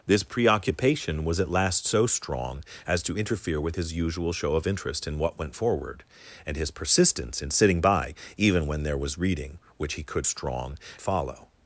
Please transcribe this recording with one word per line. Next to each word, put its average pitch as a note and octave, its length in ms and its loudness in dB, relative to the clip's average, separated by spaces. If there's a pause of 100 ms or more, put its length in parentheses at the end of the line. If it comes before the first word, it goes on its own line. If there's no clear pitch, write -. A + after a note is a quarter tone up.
This G2+ 180 4
preoccupation G#2+ 1000 2
was E2 160 0
at F#2 120 0
last F#2 340 0
so A2 220 4
strong C2 560 -4 (240)
as F2 160 0
to - 140 -2
interfere F#2+ 440 -2
with E2 140 -2
his E2 200 -4
usual E2 400 0
show D2+ 220 0
of D#2+ 120 2
interest F#2+ 400 -4
in D2+ 120 -4
what E2 200 -2
went D#2 160 -6
forward, C#2+ 500 -2 (420)
and D2 100 -4
his D2+ 140 -2
persistence - 720 0
in C#2 80 -6
sitting F#2 300 4
by E2+ 340 2 (220)
even F2+ 300 4
when D2+ 180 -2
there C#2+ 140 0
was C#2+ 200 -4
reading D2 400 -2 (180)
which D2 180 -4
he D2+ 80 -8
could - 240 -4
strong C2 560 -4 (220)
follow. E2+ 480 -2 (180)